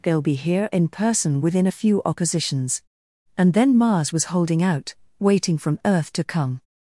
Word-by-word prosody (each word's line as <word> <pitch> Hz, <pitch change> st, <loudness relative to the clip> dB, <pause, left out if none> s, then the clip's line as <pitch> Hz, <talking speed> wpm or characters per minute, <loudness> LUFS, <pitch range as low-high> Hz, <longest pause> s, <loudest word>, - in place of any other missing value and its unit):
They'll 165 Hz, -4 st, +1 dB
be 150 Hz, 0 st, 0 dB
here 175 Hz, +9 st, -1 dB
in 175 Hz, -3 st, +1 dB
person 185 Hz, -6 st, 0 dB
within 185 Hz, +4 st, +1 dB
a 190 Hz, -, +2 dB
few 210 Hz, +1 st, +1 dB
oppositions. 155 Hz, -5 st, -1 dB, 0.6 s
And 180 Hz, -1 st, +4 dB
then" 245 Hz, +4 st, +4 dB
Mars 200 Hz, -, +2 dB
was 160 Hz, -3 st, 0 dB
holding 170 Hz, -2 st, 0 dB
out, 180 Hz, -7 st, -2 dB, 0.3 s
waiting 195 Hz, -4 st, +2 dB
from 150 Hz, 0 st, -3 dB
Earth 175 Hz, -7 st, 0 dB
to 170 Hz, -, -2 dB
come. 135 Hz, -6 st, -4 dB
170 Hz, 175 wpm, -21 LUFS, 155-190 Hz, 0.6 s, And